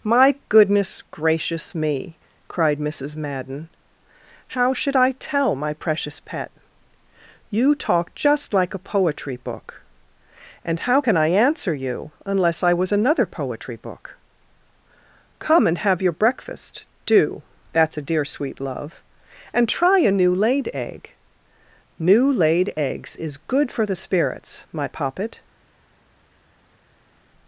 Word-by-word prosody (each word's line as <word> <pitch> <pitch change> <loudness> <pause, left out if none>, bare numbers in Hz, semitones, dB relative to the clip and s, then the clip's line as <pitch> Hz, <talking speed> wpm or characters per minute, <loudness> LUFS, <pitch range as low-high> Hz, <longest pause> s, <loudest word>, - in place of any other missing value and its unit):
"My 255 +5 +5
goodness 205 -2 +4
gracious 160 +1 -2
me!" 155 +2 -3 0.3
cried 155 -4 +1
Missus 150 -1 -5
Madden, 140 0 -7 0.8
"how 250 0 +1
should 275 +1 -2
I 255 0 +5
tell, 280 +1 0
my 150 +2 -4
precious 155 -1 -4
pet? - - -8 1.0
You 255 +8 +3
talk 175 - -1
just 290 0 +1
like 185 -3 +1
a 190 0 -9
poetry 160 -9 -1
book, 125 - -11 0.8
and 165 0 -2
how 250 +7 +3
can 235 - +2
I 155 0 +3
answer 215 - +2
you 130 +2 -6
unless 185 -3 +1
I 175 0 +5
was 185 +3 0
another 245 +11 +3
poetry - - -7
book? - - -14 1.2
Come 320 +2 +4
and 165 +1 +1
have 195 -4 +1
your 180 -2 +2
breakfast, 235 - -2 0.2
do, - - +3 0.3
that's 160 -1 +2
a 150 - -4
dear 155 0 0
sweet 140 -1 -5
love, 135 +3 -7 0.5
and 240 -1 +3
try 360 - +4
a 205 - +4
new 180 -2 +3
laid 245 - +1
egg. - - -8 0.8
New 210 +12 +5
laid 175 - +2
eggs 145 -3 -4
is 155 -3 -6
good 265 - 0
for 220 - -1
the 195 -3 -2
spirits, 180 -1 -2
my 150 -3 -3
poppet." 165 +10 -5
180 Hz, 130 wpm, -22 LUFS, 155-240 Hz, 1.2 s, My